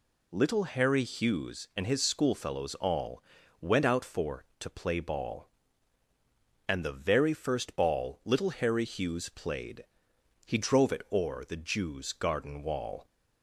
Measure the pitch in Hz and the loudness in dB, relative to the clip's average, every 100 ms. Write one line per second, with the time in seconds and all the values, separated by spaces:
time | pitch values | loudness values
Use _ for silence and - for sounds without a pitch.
0 | _ _ _ 90 147 220 185 131 131 139 | _ _ _ 0 2 2 -2 2 4 4
1 | 120 - 117 90 62 62 - - 95 135 | 0 0 0 0 -4 -10 -10 -6 -2 0
2 | - - 143 101 80 69 69 - 95 78 | 0 2 2 2 -4 -4 -6 -2 0 0
3 | 60 62 _ - - _ 85 120 143 123 | -2 -10 _ -20 -20 _ 2 4 4 2
4 | - - 76 69 _ _ - - 90 85 | 0 -2 -2 -4 _ _ -14 -4 -2 -2
5 | 78 71 62 57 - _ _ _ _ _ | -2 -4 -4 -8 -14 _ _ _ _ _
6 | _ _ _ _ _ _ - 95 76 67 | _ _ _ _ _ _ -2 0 0 -4
7 | 78 110 156 151 - 123 - - 85 69 | 4 6 4 0 -2 -2 -2 2 2 2
8 | 65 - - 127 196 - 120 117 117 - | -4 -8 0 2 2 0 0 0 -2 -2
9 | 90 85 - - 87 69 60 - - _ | -2 -2 -6 -8 -6 -4 -6 -14 -20 _
10 | _ _ _ _ - 117 101 131 131 - | _ _ _ _ -4 -2 4 4 4 0
11 | - 101 82 65 - 85 80 107 85 69 | 0 0 0 -4 -8 -8 -4 -2 -2 -4
12 | 67 - 87 76 69 71 73 71 55 50 | -10 -2 0 0 -4 -8 -4 -4 -6 -10
13 | - _ _ _ | -14 _ _ _